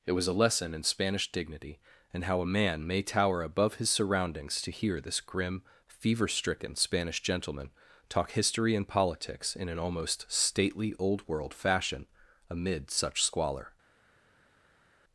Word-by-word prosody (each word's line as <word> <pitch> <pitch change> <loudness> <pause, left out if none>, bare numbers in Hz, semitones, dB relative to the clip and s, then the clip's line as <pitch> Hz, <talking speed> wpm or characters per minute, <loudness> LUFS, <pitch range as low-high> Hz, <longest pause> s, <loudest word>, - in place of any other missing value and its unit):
It - - 0
was 90 0 +2
a 90 - +1
lesson 110 -5 +3
in 80 0 -8
Spanish 95 0 +1
dignity 75 -4 -8 0.3
and 90 0 -5
how 90 0 +1
a - - -3
man 90 -4 +1
may 95 +3 0
tower 100 -3 +2
above 100 +7 +1
his 115 - +1
surroundings 90 -9 +1
to - - -5
hear - - -2
this - - -2
grim 90 0 -4 0.2
fever 110 -2 0
stricken - - -2
Spanish 85 -2 +1
gentleman 75 -7 -3 0.4
talk - - 0
history 115 0 +3
and 100 -2 -2
politics 95 -5 -1
in 90 - -6
an 85 0 -5
almost 85 -2 -2
stately 100 +2 +2
old 100 +2 -1
world 75 -2 -4
fashion 95 0 0 0.4
amid 85 -4 -4
such - - +1
squalor. - - 0
90 Hz, 150 wpm, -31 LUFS, 85-100 Hz, 0.4 s, lesson